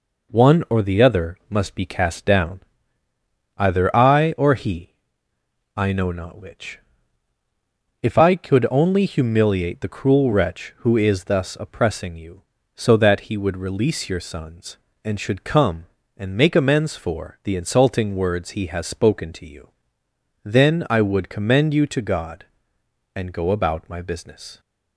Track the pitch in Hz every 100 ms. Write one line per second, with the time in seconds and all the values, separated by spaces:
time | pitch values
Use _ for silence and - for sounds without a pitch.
0 | _ _ _ 107 131 170 - 117 101 95
1 | 127 98 82 85 _ 104 95 - 92 -
2 | 87 - - 98 85 95 _ _ _ _
3 | _ _ _ _ _ - 98 90 90 117
4 | 131 143 160 - 139 127 110 87 87 _
5 | _ _ _ _ _ _ _ - 98 98
6 | 92 87 85 98 98 - - - _ _
7 | _ _ _ _ _ _ _ _ _ _
8 | 117 - 170 185 - 131 - 131 170 196
9 | 190 - 123 110 107 95 87 90 95 -
10 | 135 139 135 101 87 - - _ 120 117
11 | 107 95 - 98 92 - - - 113 -
12 | 92 82 80 90 _ _ _ - - 113
13 | 107 101 - 107 98 92 92 95 131 -
14 | - 90 - 82 80 85 - - _ _
15 | 107 104 - 101 - 151 120 82 82 _
16 | _ _ 95 98 165 170 131 151 156 -
17 | 90 82 78 _ - 92 85 127 131 -
18 | 107 95 92 87 85 - 90 85 - -
19 | 110 - 82 - 78 73 - _ _ _
20 | _ _ _ _ 104 117 143 170 - 113
21 | 101 98 90 - 104 131 156 147 147 -
22 | 104 90 82 82 - _ _ _ _ _
23 | _ - 90 87 85 104 90 80 - 85
24 | 87 85 - - - - _ _ _